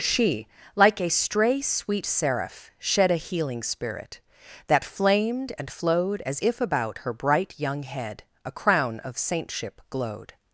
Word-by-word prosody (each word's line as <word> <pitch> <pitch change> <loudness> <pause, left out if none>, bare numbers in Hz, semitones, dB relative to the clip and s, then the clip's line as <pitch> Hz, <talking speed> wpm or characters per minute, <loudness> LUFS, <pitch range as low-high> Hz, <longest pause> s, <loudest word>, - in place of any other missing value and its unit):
She, 160 - +2 0.3
like 205 +1 +7
a 175 -2 -1
stray 220 - +3
sweet 205 -8 -1
seraph, - - -1
shed 190 -3 +3
A - - +4
healing 155 - -4
spirit, - - -5 0.5
that - - +5
flamed 220 +6 +1
and 145 -2 -8
flowed 175 +4 0
As 135 +2 -4
if 235 +4 0
about 115 - -1
her 120 - -5
bright 145 - 0
young 145 -1 -3
head 130 -7 -8 0.2
A - - -7
crown 115 -2 +2
of 125 0 -11
saintship 165 +5 -4
glowed. 115 -4 -7
170 Hz, 150 wpm, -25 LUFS, 130-205 Hz, 0.5 s, like